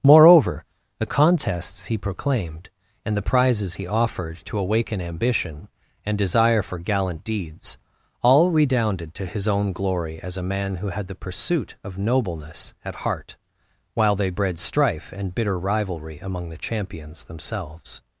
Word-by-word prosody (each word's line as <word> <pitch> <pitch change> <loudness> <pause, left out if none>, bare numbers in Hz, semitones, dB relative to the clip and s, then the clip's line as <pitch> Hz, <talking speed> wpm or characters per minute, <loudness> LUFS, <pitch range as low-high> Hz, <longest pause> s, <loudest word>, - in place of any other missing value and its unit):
Moreover, 155 +2 +9 0.3
the - - -1
contests 100 - +2
he 115 - -1
proclaimed 95 - -3 0.4
and 105 - -1
the 100 -1 -3
prizes 125 -8 +3
he 100 - -6
offered 90 -6 -1
to - - -5
awaken 105 +2 0
ambition 85 -1 -2 0.4
and 105 0 -1
desire 110 +2 +4
for 90 - -7
gallant 90 -2 -2
deeds 95 -8 -4 0.5
all 140 +8 +7
redounded 115 - +1
to 95 +1 -6
his 100 +3 -3
own 100 -2 +1
glory 85 -4 -3
as 90 0 -5
a 90 - -4
man 95 +1 -2
who 100 +3 -4
had 100 +1 -5
the 95 - -8
pursuit 115 - -1
of 95 -2 -8
nobleness 90 - -1
at - - -6
heart, - - -4 0.6
while 105 -2 +3
they 95 -2 -1
bred 95 -1 -1
strife 95 - +1
and 95 -1 -6
bitter 100 -5 0
rivalry 90 -6 -3
among 90 -3 -6
the 80 - -10
champions 85 -8 -5
themselves. 80 0 -4
100 Hz, 150 wpm, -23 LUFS, 90-110 Hz, 0.6 s, Moreover